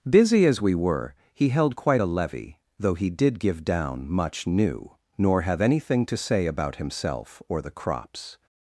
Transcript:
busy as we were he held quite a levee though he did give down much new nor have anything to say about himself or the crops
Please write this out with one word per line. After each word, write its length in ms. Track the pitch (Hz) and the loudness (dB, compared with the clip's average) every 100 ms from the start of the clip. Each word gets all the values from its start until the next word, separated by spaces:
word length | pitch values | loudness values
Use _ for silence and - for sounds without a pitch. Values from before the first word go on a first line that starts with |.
| 131 | 6
busy 360 | 185 226 220 170 | 6 8 6 4
as 120 | 113 | 4
we 120 | 101 | 2
were 400 | 87 87 73 62 _ _ | 2 0 -2 -6 _ _
he 160 | _ 139 | _ 0
held 260 | 139 151 | 2 0
quite 260 | 120 - 131 | 0 0 2
a 60 | |
levee 520 | 92 87 82 60 53 - _ - | 0 -2 -4 -6 -14 -18 _ -4
though 160 | 98 | -2
he 160 | 85 95 | 0 -4
did 300 | 85 139 107 | 2 0 2
give 240 | 104 80 | -2 -2
down 440 | 78 87 73 65 69 | -2 -2 -2 -6 -4
much 380 | 90 80 - - | -2 -2 -4 -2
new 460 | 92 104 57 - _ _ - | 0 0 -2 -12 _ _ 0
nor 240 | 98 95 | 2 2
have 200 | 87 87 | 0 0
anything 460 | 110 151 - 123 117 | 2 0 0 -2 0
to 100 | 113 | -4
say 300 | - 107 85 | -2 0 0
about 300 | 78 73 - | -2 -6 -4
himself 680 | 73 - 85 62 55 - - | -8 -6 -6 -6 -10 -20 -6
or 120 | 82 | -6
the 100 | 71 | -6
crops 680 | - - 65 - - - - _ _ | -8 -6 -6 -8 -18 -18 -20 _ _